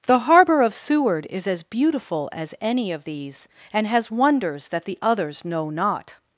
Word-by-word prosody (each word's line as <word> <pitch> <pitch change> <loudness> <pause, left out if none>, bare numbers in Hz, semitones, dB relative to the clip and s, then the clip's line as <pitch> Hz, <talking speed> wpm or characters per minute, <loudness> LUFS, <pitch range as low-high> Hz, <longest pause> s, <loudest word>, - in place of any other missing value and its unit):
The 250 -1 +4
harbour 330 -3 +7
of 225 -3 +2
Seward 250 - 0
is 190 0 -8
as 185 -3 -2
beautiful 220 - -2
as 160 -1 -9
any 225 -2 -2
of 155 -3 -8
these, 140 -3 -11 0.2
and 215 0 +1
has 230 -1 0
wonders 230 - +1
that 170 -1 -5
the 190 -1 -8
others 180 -9 -1
know 160 -3 -4
not. 190 +7 -3
195 Hz, 180 wpm, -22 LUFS, 160-245 Hz, 0.2 s, harbour